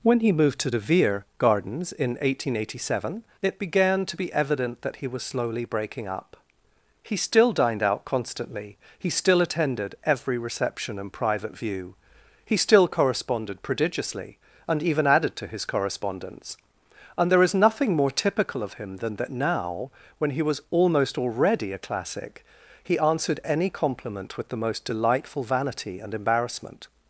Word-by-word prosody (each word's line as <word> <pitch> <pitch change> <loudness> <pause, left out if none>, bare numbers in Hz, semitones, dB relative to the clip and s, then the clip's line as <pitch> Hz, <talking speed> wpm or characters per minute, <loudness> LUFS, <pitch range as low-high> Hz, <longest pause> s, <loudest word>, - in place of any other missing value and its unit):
When 235 0 +6
he 225 -2 +5
moved 150 -6 +3
to 135 - -1
De 120 -2 0
Vere 100 - +3
Gardens 115 - +1
in 125 -5 -3
eighteen 135 -2 0
eighty 110 +3 -4
seven, 215 +7 -3 0.2
it 195 - 0
began 190 0 +3
to - - -5
be 180 0 -5
evident 135 -5 -1
that - - -5
he 135 - -6
was 125 -1 -6
slowly 120 -2 -3
breaking 110 +1 -5
up. 95 0 -8 0.7
He 210 - -4
still 225 +4 +5
dined 115 -3 +2
out 100 0 +1
constantly; 115 -5 -5 0.2
he 180 - -4
still 180 +1 +4
attended 135 - -1
every 130 -4 +1
reception 120 -2 -4
and 100 -1 -10
private 110 -3 -2
view; 95 -5 -6 0.5
he 215 - +1
still 190 -2 +7
corresponded 110 -7 -1
prodigiously, - - -3 0.3
and 160 -1 0
even 155 -3 +2
added 140 - +5
to - - -7
his - - -6
correspondence; 100 -1 -5 0.6
and 175 +1 +2
there 185 0 +8
is 180 - +3
nothing 220 - +4
more 140 -2 +3
typical 200 - 0
of 100 - -6
him 95 -2 -10
than 110 +1 -5
that 135 - -5
now, 125 -4 -2 0.3
when 150 -2 0
he 155 +5 -1
was 150 -2 0
almost 170 -6 +3
already 125 - +1
a 95 - -6
classic, - - -7 0.4
he 175 -3 0
answered 155 0 +2
any 165 +5 +1
compliment 120 - -4
with - - -8
the 125 - -5
most 115 -1 -3
delightful 125 +4 0
vanity 130 -6 -3
and 110 0 -11
embarrassment. 115 +3 -2
130 Hz, 165 wpm, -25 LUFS, 110-165 Hz, 0.7 s, there